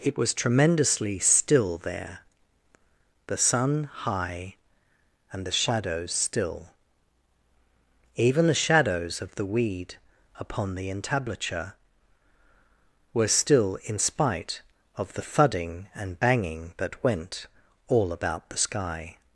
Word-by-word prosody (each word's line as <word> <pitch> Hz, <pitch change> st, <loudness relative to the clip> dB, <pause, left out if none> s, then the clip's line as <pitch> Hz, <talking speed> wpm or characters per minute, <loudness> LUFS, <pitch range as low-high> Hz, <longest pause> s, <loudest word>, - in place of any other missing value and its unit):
It 140 Hz, -, -1 dB
was 115 Hz, -1 st, +2 dB
tremendously 130 Hz, -, +3 dB
still 105 Hz, -, +5 dB
there, 85 Hz, -, -9 dB, 1.1 s
the -, -, -5 dB
sun 135 Hz, +4 st, +3 dB
high, 90 Hz, -8 st, -6 dB, 0.8 s
and 95 Hz, -1 st, -9 dB
the 90 Hz, -, -7 dB
shadows 90 Hz, -5 st, -1 dB
still; -, -, -2 dB, 1.5 s
even 130 Hz, +9 st, +4 dB
the 160 Hz, -, +3 dB
shadows 90 Hz, -, +2 dB
of 90 Hz, -1 st, -11 dB
the 105 Hz, -, -4 dB
weed 100 Hz, -4 st, -3 dB, 0.4 s
upon 100 Hz, -3 st, -6 dB
the 95 Hz, +1 st, -7 dB
entablature 115 Hz, +3 st, -5 dB, 1.4 s
were 110 Hz, -2 st, +2 dB
still 105 Hz, -4 st, +4 dB
in 105 Hz, -3 st, -7 dB
spite -, -, -1 dB, 0.3 s
of -, -, -7 dB
the -, -, -7 dB
thudding 85 Hz, +2 st, 0 dB
and 95 Hz, -4 st, -10 dB
banging 85 Hz, -10 st, 0 dB
that -, -, -7 dB
went 80 Hz, +3 st, -2 dB, 0.4 s
all -, -, +2 dB
about -, -, -5 dB
the -, -, -13 dB
sky. 85 Hz, -4 st, -3 dB
100 Hz, 110 wpm, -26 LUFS, 90-125 Hz, 1.5 s, still